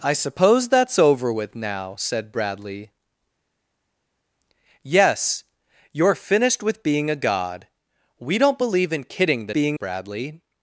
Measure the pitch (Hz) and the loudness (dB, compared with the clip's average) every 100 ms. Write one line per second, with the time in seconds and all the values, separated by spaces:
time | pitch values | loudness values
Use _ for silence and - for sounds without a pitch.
0 | 139 147 143 - 190 247 247 254 254 - | -2 -2 -4 2 4 4 4 2 2 4
1 | 151 135 123 110 107 117 110 98 95 98 | 4 4 0 -2 -6 -8 -8 -6 -8 -8
2 | - 117 107 113 104 98 101 98 107 _ | -6 -6 -6 -4 -4 -6 -10 -12 -14 _
3 | _ _ _ _ _ _ _ _ _ _ | _ _ _ _ _ _ _ _ _ _
4 | _ _ _ _ _ _ _ _ 135 175 | _ _ _ _ _ _ _ _ 0 4
5 | 185 107 - - _ _ _ _ _ 143 | 4 2 -4 -6 _ _ _ _ _ 0
6 | 180 190 - 208 247 - 208 208 156 147 | 0 0 0 2 2 0 -4 -2 0 0
7 | 151 147 127 98 90 90 - _ _ _ | 0 -2 0 0 -4 -8 -16 _ _ _
8 | _ _ 120 208 277 269 247 185 175 156 | _ _ -4 2 2 2 0 0 0 -4
9 | 135 - 185 123 104 123 147 151 95 92 | -6 -2 0 0 -2 0 0 -2 -6 -8
10 | 95 104 139 160 _ _ | -8 -8 -8 -12 _ _